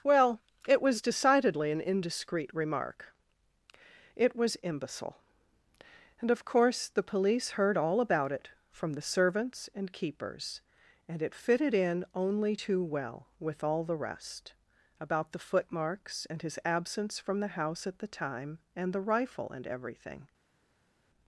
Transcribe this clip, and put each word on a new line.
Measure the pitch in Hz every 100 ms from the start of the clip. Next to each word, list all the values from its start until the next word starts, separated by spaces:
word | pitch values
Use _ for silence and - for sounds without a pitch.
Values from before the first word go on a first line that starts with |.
"Well, | 277 285 254 226 _ _ -
it | 277
was | 269 220
decidedly | 240 226 269 277 240 147 151
an | 156
indiscreet | 175 190 170 - - 175 143
remark." | 160 156 143 123 - - _ _ _ _ _ - - - - -
"It | - 240
was | 226 233 -
imbecile. | 180 147 127 - - - _ _ _ _ _ _ - - - _
And | 240
of | 240 -
course | 247 240 - -
the | -
police | - 202 196 240 -
heard | - 202 185
all | 156 208
about | 240 160 139
it | 139 - - _
from | - 165
the | 143
servants | - - 180 196 247 - -
and | 202 190
keepers, | - 165 - 101 - - - _ _ - _ -
and | 165
it | 156
fitted | - - 240 294
in | 214 180 175 -
only | 185 190 208 208
too | 214 - 185
well | 175 147 123 123 - _
with | 160 151
all | 151 160
the | 165 160
rest | 113 85 - - - _ _ _ _ _
about | 156 160 156
the | 170
footmarks | - 185 - 170 156 196 - - -
and | 160
his | 160 -
absence | 165 170 170 - 208 -
from | - 202
the | 202 175
house | 156 170 196
at | 185
the | -
time, | - 143 123 143 160 _ -
and | 185
the | 196
rifle | 196 220 254 - -
and | 127 -
everything. | 127 123 - - 73 135 _ _ _ _ _ _ _ _ _